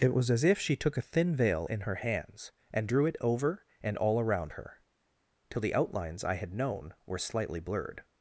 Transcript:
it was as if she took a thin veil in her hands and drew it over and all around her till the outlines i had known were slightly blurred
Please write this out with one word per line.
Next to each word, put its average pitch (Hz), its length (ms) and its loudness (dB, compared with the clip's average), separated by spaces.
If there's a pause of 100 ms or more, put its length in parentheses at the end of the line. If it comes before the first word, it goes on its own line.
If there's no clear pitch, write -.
it 127 140 2
was 127 160 4
as 120 120 4
if 190 140 6
she - 180 0
took - 220 0
a 123 100 -4
thin 170 280 0
veil 95 320 4
in 107 160 -4
her 98 140 -2
hands - 580 -6 (200)
and 110 140 0
drew 131 180 4
it 160 140 0
over 127 460 0 (180)
and 104 140 -2
all 107 200 2
around 101 360 0
her - 280 -14 (680)
till 117 120 -4
the 104 140 0
outlines 87 500 -2
i 90 80 0
had 90 200 -6
known 104 400 -4 (120)
were 92 140 -4
slightly 92 420 -4
blurred - 420 -6 (180)